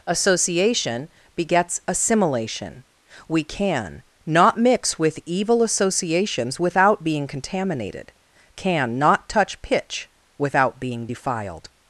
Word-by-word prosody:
Association 175 - +2 0.3
begets 175 +1 0
assimilation. 160 - 0 0.4
We 160 -1 0
can 160 - -4 0.2
not 170 +5 +5
mix 240 0 +3
with 155 -1 0
evil 210 +8 +1
associations 185 - 0
without 185 +1 +4
being 150 -3 -2
contaminated; 145 - -7 0.4
can 135 -10 -1
not 150 - +3
touch - - 0
pitch - - -3 0.3
without 135 -3 +1
being 120 -3 -7
defiled. 110 - -7
165 Hz, 100 wpm, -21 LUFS, 130-190 Hz, 0.4 s, not